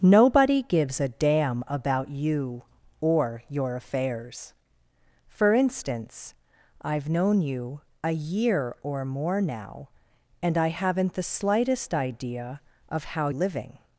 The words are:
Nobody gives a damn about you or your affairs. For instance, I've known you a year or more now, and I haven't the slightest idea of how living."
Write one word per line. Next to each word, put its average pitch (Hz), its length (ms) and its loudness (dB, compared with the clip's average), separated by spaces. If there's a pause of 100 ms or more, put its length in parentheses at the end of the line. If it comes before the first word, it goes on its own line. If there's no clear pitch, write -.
Nobody 262 600 6
gives 147 360 0
a 139 100 0
damn 147 580 2
about 135 420 -2
you 139 540 -4 (380)
or 139 460 0
your 135 280 -4
affairs. 123 800 -6 (760)
For 208 240 4
instance, 220 800 -2 (480)
I've 151 260 -2
known 185 340 2
you 131 400 -4 (220)
a 165 80 0
year 165 720 0
or 139 240 -4
more 151 360 -2
now, 131 480 -6 (520)
and 170 160 0
I 165 120 2
haven't 185 440 -2
the - 80 -4
slightest 226 720 -2
idea 127 680 -6 (280)
of 156 140 -4
how 151 280 -4
living." 151 460 -4 (220)